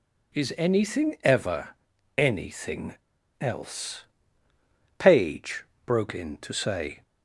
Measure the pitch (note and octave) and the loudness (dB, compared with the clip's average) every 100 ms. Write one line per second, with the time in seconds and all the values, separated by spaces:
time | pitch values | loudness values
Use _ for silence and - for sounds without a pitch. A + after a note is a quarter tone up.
0 | _ _ _ D3 C3 - E3+ F#3+ G#3 C4 | _ _ _ -6 -4 -2 2 2 2 0
1 | D#4 - C#3 B2+ F#2 D#2+ - _ _ _ | -2 0 4 4 2 -6 -8 _ _ _
2 | _ - C#3+ G2 D#2+ - - - A#2 - | _ 0 2 0 -6 -10 -8 -8 -10 -14
3 | _ _ _ _ C3 F#2 - - - - | _ _ _ _ -6 -6 -10 -12 -12 -12
4 | - _ _ _ _ _ _ _ _ _ | -18 _ _ _ _ _ _ _ _ _
5 | F#3+ D3 E2+ C#2+ - - - _ - A#2 | 8 8 4 -6 -10 -12 -14 _ -2 0
6 | G#2 - E2 D2 - - - F#2 D2 - | 0 -6 -8 -10 -8 -6 -4 -4 -6 -10
7 | _ _ | _ _